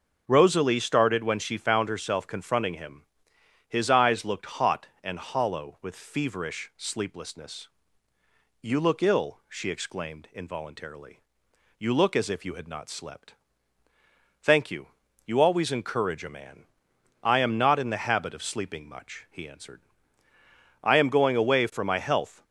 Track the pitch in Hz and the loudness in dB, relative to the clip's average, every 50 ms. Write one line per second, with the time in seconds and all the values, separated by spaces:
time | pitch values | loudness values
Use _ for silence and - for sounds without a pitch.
0 | _ _ _ _ _ - 123 143 175 190 175 170 147 131 120 120 - - - 120 | _ _ _ _ _ 4 8 8 8 8 6 4 2 2 2 0 0 2 4 4
1 | 113 113 113 117 110 110 107 104 - - 113 104 _ 117 113 110 110 107 110 101 | 6 6 4 2 0 0 -2 -2 -2 -6 -6 -4 _ 2 2 2 2 0 -4 -6
2 | - - 101 95 - - - 98 90 - 123 120 110 95 85 80 80 73 73 76 | -4 -2 -2 -2 -2 -6 -10 -12 -4 -2 -2 0 0 -2 -6 -8 -12 -14 -16 -20
3 | _ _ _ _ _ _ _ _ _ _ _ _ _ _ - 120 113 123 131 127 | _ _ _ _ _ _ _ _ _ _ _ _ _ _ -4 -2 2 4 6 6
4 | 123 120 117 104 - 104 101 - - - - - 131 104 82 - - - _ _ | 6 4 2 0 -2 -6 -6 -6 -6 -16 -4 0 2 2 2 0 -6 -20 _ _
5 | - 95 92 87 - - - 135 123 107 90 80 73 73 - _ - 95 - - | -10 -10 -8 -8 -10 -6 -2 -2 -2 -2 -2 -6 -8 -10 -16 _ -12 -12 -12 -12
6 | - - - 147 147 127 98 92 85 78 - - - - _ _ - - - 113 | -20 -8 -6 -4 -4 -4 -6 -6 -8 -6 -8 -10 -12 -14 _ _ -10 -8 -6 -6
7 | 101 95 _ 87 78 - - 85 76 73 - - - _ _ _ _ _ _ _ | -6 -6 _ -12 -14 -14 -14 -16 -16 -16 -16 -16 -18 _ _ _ _ _ _ _
8 | _ _ _ _ _ _ _ _ _ _ _ _ - 113 127 151 160 165 156 - | _ _ _ _ _ _ _ _ _ _ _ _ -4 -2 0 2 2 2 0 2
9 | 180 196 202 127 80 73 - _ _ _ - - - 95 85 - - - - 92 | 2 2 2 2 0 -4 -10 _ _ _ -14 -6 -6 -6 -4 -6 -8 -10 -8 -8
10 | 85 80 80 78 76 _ _ 101 92 85 87 80 78 76 71 - 85 78 76 73 | -8 -8 -10 -14 -20 _ _ -12 -10 -8 -8 -10 -10 -12 -14 -14 -14 -14 -14 -16
11 | 71 64 - _ _ _ _ _ _ _ _ _ _ _ _ _ 107 113 123 139 | -18 -20 -20 _ _ _ _ _ _ _ _ _ _ _ _ _ -2 0 4 4
12 | 185 190 - 120 101 - 98 85 - 92 80 82 78 82 82 76 65 - - - | 2 4 2 0 0 0 -4 -6 -6 -10 -10 -10 -12 -12 -12 -12 -12 -12 -14 -12
13 | - 78 67 - _ - _ _ _ _ _ _ _ _ _ _ _ _ _ _ | -12 -14 -16 -16 _ -20 _ _ _ _ _ _ _ _ _ _ _ _ _ _
14 | _ _ _ _ _ _ _ _ - - 151 151 139 - 95 73 67 _ _ _ | _ _ _ _ _ _ _ _ 4 4 4 4 4 -4 -10 -12 -12 _ _ _
15 | _ _ _ _ _ - 110 127 151 175 180 175 165 123 139 120 104 - - 120 | _ _ _ _ _ -2 4 4 4 4 4 2 -2 -2 -4 -6 -6 -4 -2 -2
16 | 104 92 82 78 - 78 73 71 69 67 69 - - _ _ _ _ _ _ _ | -2 -2 -2 -6 -10 -14 -14 -14 -16 -18 -20 -20 -20 _ _ _ _ _ _ _
17 | _ _ _ _ - 113 120 131 127 117 113 113 123 139 147 143 131 120 110 90 | _ _ _ _ 0 2 2 2 2 0 0 2 4 4 4 2 0 -4 -4 -4
18 | - 120 117 104 87 87 - - - - - 113 98 92 85 78 73 73 69 64 | 0 0 0 0 0 -4 -10 -10 -10 -8 -6 -6 -6 -6 -8 -14 -12 -14 -16 -18
19 | - - - - - _ _ - 80 73 71 69 - - 67 - _ _ _ _ | -16 -16 -18 -18 -18 _ _ -16 -16 -16 -16 _ -20 -20 -20 -20 _ _ _ _
20 | _ _ _ _ _ _ _ _ _ _ _ _ _ _ _ _ - - 127 151 | _ _ _ _ _ _ _ _ _ _ _ _ _ _ _ _ 2 4 6 6
21 | 147 127 143 143 139 135 127 117 110 120 135 131 120 113 - - 101 98 92 92 | 6 6 4 4 4 6 4 2 4 4 4 2 2 0 -2 -4 -2 0 0 0
22 | - 143 147 104 76 - - - _ _ | 0 0 0 0 -2 -4 -14 -20 _ _